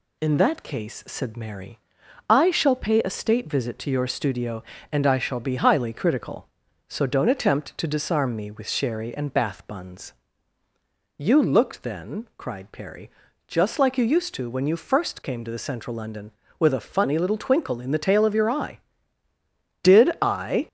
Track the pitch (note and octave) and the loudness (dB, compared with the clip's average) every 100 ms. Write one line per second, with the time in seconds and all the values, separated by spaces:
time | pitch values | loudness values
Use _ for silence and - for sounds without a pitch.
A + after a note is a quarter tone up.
0 | _ _ D#3 D3 A#3 D#4+ - C3 G#2+ - | _ _ 0 4 2 0 -6 -6 -6 -12
1 | - - B2 A2 A2 G2+ G2 A2 _ _ | -14 -6 -6 -6 -8 -8 -10 -16 _ _
2 | - - - A#3 F4 - D4 B3+ G#3 A3 | -20 -20 2 4 4 2 2 2 2 2
3 | - - - A#3+ F#3+ C#3 A#2+ - - C3 | 0 -4 0 0 0 -2 -2 -6 -2 0
4 | B2+ - C#3+ B2 A#2+ A2+ - - - D3 | -2 -2 -2 -2 -4 -6 -10 -20 -4 0
5 | C#3 C3 - B2 B2+ B2+ B3 E3 A#2+ A#2 | 2 2 -2 -4 -4 2 2 2 0 0
6 | F3 C3 - - - _ _ _ _ - | 0 0 -6 -12 -14 _ _ _ _ -4
7 | C3+ C#3 F3 C#4 G#3 C#3+ - - D#3 D3 | 0 2 2 2 2 0 -2 -6 -4 -4
8 | - D#3+ C3 A2 G#2 G#2 - - B2+ A2 | 0 0 0 -2 -6 -8 -8 -2 -2 -2
9 | A2+ D3 D3 C3+ A2 - - G#2 F#2 F2+ | -6 -4 -2 0 0 -4 -12 -12 -10 -14
10 | - _ _ _ _ _ _ _ _ _ | -18 _ _ _ _ _ _ _ _ _
11 | _ - D3 C#4+ F#3+ D#3+ C4 - B2 F#2 | _ -6 2 4 6 4 2 -4 -8 -8
12 | F2 E3+ A#3 - - G2 G2 - F#2+ D#2 | -8 -10 -10 -12 -10 -10 -12 -14 -12 -12
13 | G2+ _ _ _ _ E3 F#3+ - C4+ B3+ | -18 _ _ _ _ 0 0 2 0 2
14 | A#3 E4 - - A#2+ B2+ C#3+ E3 - D#4+ | 2 0 -2 -8 -6 -2 -2 -4 0 0
15 | - - - A#2+ A#2 A#2 - A#2+ - A#2 | 0 -10 -8 -6 -6 -6 -6 -6 -6 -8
16 | A2 G#2+ G#2 _ _ _ D#3 B2 - - | -8 -10 -12 _ _ _ 2 2 -2 0
17 | G3 D#3 F3+ G#3+ - C#4+ - A#2+ B2+ D#3 | 2 2 0 -2 2 0 2 -6 -2 0
18 | F#3+ G3+ A3 G#3+ G#3+ C#4+ - - _ _ | 2 4 4 2 0 0 -6 -10 _ _
19 | _ _ _ _ _ _ _ _ F3+ G3 | _ _ _ _ _ _ _ _ 8 8
20 | C#4+ - B2 F#2+ G2 F3 - | 8 4 0 0 -2 -2 -2